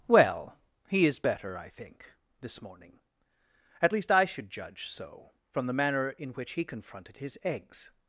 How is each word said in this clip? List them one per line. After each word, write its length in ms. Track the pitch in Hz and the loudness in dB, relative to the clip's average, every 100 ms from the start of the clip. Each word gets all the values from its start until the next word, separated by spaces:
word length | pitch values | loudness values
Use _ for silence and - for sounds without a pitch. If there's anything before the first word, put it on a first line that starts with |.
| - | 8
"Well, 500 | 226 104 85 - - _ _ _ | 8 8 2 -10 -18 _ _ _
he 160 | 196 | 4
is 140 | 160 - | 4 4
better, 380 | 131 101 98 90 | 0 0 -6 -10
I 120 | 82 | -12
think, 420 | - 104 - - _ _ _ | -16 -18 -18 -20 _ _ _
this 200 | 120 - | -8 -8
morning; 380 | 101 90 85 87 _ _ _ _ _ _ _ - | -8 -18 -20 _ _ _ _ _ _ _ _ 0
at 120 | 170 | 2
least 200 | 214 - | 2 4
I 140 | 190 190 | 4 4
should 240 | - 98 | -2 -10
judge 380 | - 87 95 - | -12 -12 -10 -8
so 440 | - 80 - - _ _ | -6 -10 -14 -20 _ _
from 140 | 143 127 | -4 -2
the 80 | |
manner 380 | 131 143 139 135 | 0 0 0 -2
in 180 | - 139 | -6 -10
which 240 | 127 123 | -8 -6
he 100 | - | -6
confronted 540 | 165 117 - 98 87 - | -6 -8 -12 -16 -16 -12
his 200 | 139 - | -8 -4
eggs. 480 | 185 123 _ - - _ | -4 -4 _ -6 -6 _